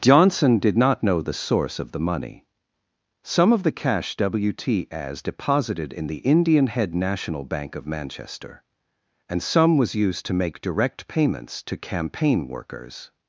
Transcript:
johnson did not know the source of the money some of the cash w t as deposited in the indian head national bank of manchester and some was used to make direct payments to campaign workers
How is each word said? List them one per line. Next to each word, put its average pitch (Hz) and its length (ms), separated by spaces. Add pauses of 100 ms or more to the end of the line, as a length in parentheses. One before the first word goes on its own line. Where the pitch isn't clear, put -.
johnson 139 560
did 104 180
not 127 280
know 92 180
the 76 100
source 76 460
of 67 140
the 73 80
money 76 440 (760)
some 190 320
of 208 80
the 175 100
cash 113 460
w 101 380
t 101 360
as 71 320
deposited 110 680
in 80 160
the 78 120
indian 156 480
head 101 280
national 90 480
bank 73 320
of 69 100
manchester 71 760 (640)
and 90 140
some 165 340
was 131 180
used 101 320
to - 60
make 90 300
direct 98 440
payments 85 580
to - 120
campaign 85 720
workers 62 640 (160)